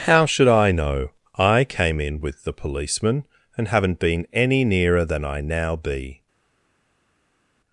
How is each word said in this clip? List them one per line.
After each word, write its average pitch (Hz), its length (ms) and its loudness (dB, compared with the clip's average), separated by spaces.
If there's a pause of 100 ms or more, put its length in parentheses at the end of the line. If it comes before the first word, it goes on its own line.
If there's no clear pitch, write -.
"How 160 200 4
should 143 220 2
I 107 240 6
know? 71 400 -2 (240)
I 107 280 4
came 80 380 -2
in 73 200 -6
with 71 220 -8
the - 100 -6
policeman 76 760 -4 (280)
and 113 120 -4
haven't 98 320 0
been 85 340 0
any 127 320 0
nearer 87 400 2
than 78 180 -4
I 71 180 -6
now 82 340 -4
be. 67 460 -10 (1500)